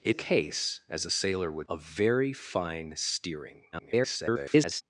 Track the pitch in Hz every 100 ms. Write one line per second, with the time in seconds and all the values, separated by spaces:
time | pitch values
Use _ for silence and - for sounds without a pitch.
0 | - - - 175 73 - - - _ -
1 | 82 - 98 95 85 78 76 85 76 -
2 | 107 123 135 135 - 95 85 82 80 78
3 | - - 87 78 67 - _ 82 - 117
4 | 127 - - 120 139 151 165 -